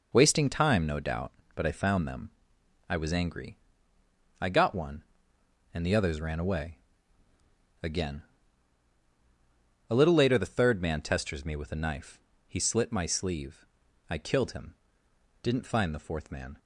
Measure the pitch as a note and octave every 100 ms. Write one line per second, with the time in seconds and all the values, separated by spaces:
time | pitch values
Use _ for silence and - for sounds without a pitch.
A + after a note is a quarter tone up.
0 | _ A#2 D3+ - C#3 - D3+ G#2 D#2 D2
1 | C#2+ A#1 C2 _ _ - D#2+ - G2 F#2+
2 | C#2+ C2 - _ _ _ _ _ _ F2
3 | D#2 F2 F2 - - - _ _ _ _
4 | _ _ _ _ F#2+ F#2+ F3+ F#2+ D2 D2+
5 | _ _ _ _ _ _ _ F#2 E2+ G#2+
6 | F#2 D2+ D#2+ D#2+ F2+ F2 D#2+ - _ _
7 | _ _ _ _ _ _ _ _ E2+ D#2+
8 | D2 C#2+ - _ _ _ _ _ _ _
9 | _ _ _ _ _ _ _ _ _ A#2
10 | D#3+ E3 C3+ B2 F#2 - B2 G#2 F2 D#2
11 | - F2+ - D2 D#2 D2 D2 D#2 D#2+ C#2+
12 | - - _ _ _ F#2 - A2 A#2 G#2+
13 | E2 - F#2+ E2 C#2 - _ _ _ _
14 | _ D#2+ - C#3 A#2 D#2 D2 - _ _
15 | _ _ _ _ A#2+ B2 - A2+ F2+ D2+
16 | - D#2+ - C#2+ C2 D2